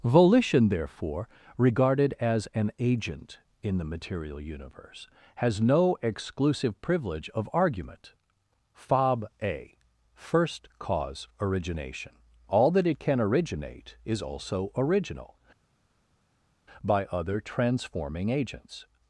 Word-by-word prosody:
Volition, 170 - +7
therefore, 80 -8 -5 0.3
regarded 130 +3 +4
as 115 -5 0
an 110 -1 0
agent 120 -3 -2 0.2
in 100 -3 -2
the 85 - -4
material 80 -2 -8
universe, 75 -4 -14 0.3
has 115 -4 0
no 170 +10 +5
exclusive 120 +1 -1
privilege 155 - -2
of 110 -2 -3
ARGUMENT 165 - -1 0.6
FOB 130 -4 +1 0.2
A - - -5 0.4
FIRST 165 -1 -1
CAUSE - - -4
origination: 90 -8 -4 0.3
all - - +5
that 190 -1 +4
it 155 -5 +1
can 140 -4 +1
originate 105 - -2
is 110 -2 -3
also 75 +8 -5
original, 135 - -1 1.5
by 100 -1 +2
other 90 +4 -3
transforming 100 - -3
agents. 130 -3 -4
110 Hz, 105 wpm, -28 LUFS, 90-135 Hz, 1.5 s, Volition